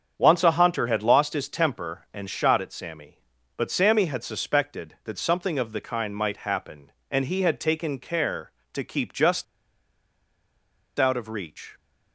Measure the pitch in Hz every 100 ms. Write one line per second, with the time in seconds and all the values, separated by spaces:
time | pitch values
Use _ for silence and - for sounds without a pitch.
0 | _ _ 127 170 170 156 175 160 120 110
1 | 107 131 147 151 - - 160 113 85 85
2 | _ 104 98 - 139 117 92 - 90 78
3 | 73 _ _ _ _ - 117 - 196 226
4 | 175 131 - 104 - 147 139 95 82 -
5 | - 104 - 175 190 147 113 107 - 117
6 | 110 104 107 101 104 98 - 76 71 _
7 | _ 135 131 185 185 135 160 160 156 135
8 | - 165 127 87 80 _ _ - 127 151
9 | 113 - 156 180 - _ _ _ _ _
10 | _ _ _ _ _ _ _ _ _ -
11 | 131 123 110 110 85 - - - _ _
12 | _